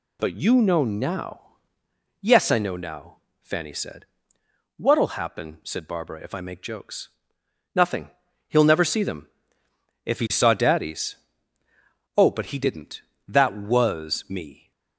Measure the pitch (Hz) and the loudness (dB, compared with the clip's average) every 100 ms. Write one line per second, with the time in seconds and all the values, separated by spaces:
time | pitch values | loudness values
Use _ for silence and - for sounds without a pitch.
0 | _ _ 107 87 175 254 208 170 123 104 | _ _ -6 -2 2 4 4 2 2 -2
1 | 135 190 50 - _ _ _ _ _ _ | -4 -6 -8 -14 _ _ _ _ _ _
2 | _ _ 196 233 - 117 101 92 87 76 | _ _ 4 4 4 0 0 -6 -8 -10
3 | 82 _ _ _ _ 90 78 71 - - | -14 _ _ _ _ -6 -6 -10 -12 -14
4 | _ _ _ _ _ _ _ - 208 302 | _ _ _ _ _ _ _ -2 2 2
5 | 190 - 85 - 78 78 - 92 78 85 | 2 -2 -6 -8 -12 -12 -10 -10 -6 -8
6 | 82 80 80 101 90 90 - 110 - - | -8 -12 -10 -10 -8 -10 -10 -12 -12 -16
7 | - _ _ _ _ _ _ 180 175 101 | -16 _ _ _ _ _ _ 0 2 0
8 | - _ _ _ _ 151 151 156 170 220 | -8 _ _ _ _ 4 6 6 4 0
9 | 170 78 71 _ _ _ _ _ _ _ | -2 -6 -14 _ _ _ _ _ _ _
10 | - 113 113 - 120 104 120 165 80 80 | -6 -2 -2 4 4 4 2 2 -4 -8
11 | - - _ _ _ _ _ _ _ _ | -10 -12 _ _ _ _ _ _ _ _
12 | _ - 170 - 101 139 135 110 73 - | _ 2 2 2 -6 -2 -2 -4 -16 -18
13 | _ _ - 123 131 104 101 123 117 82 | _ _ 0 2 2 -2 0 2 2 -2
14 | 78 - - 95 76 69 _ _ _ | -6 -10 -6 -8 -8 -16 _ _ _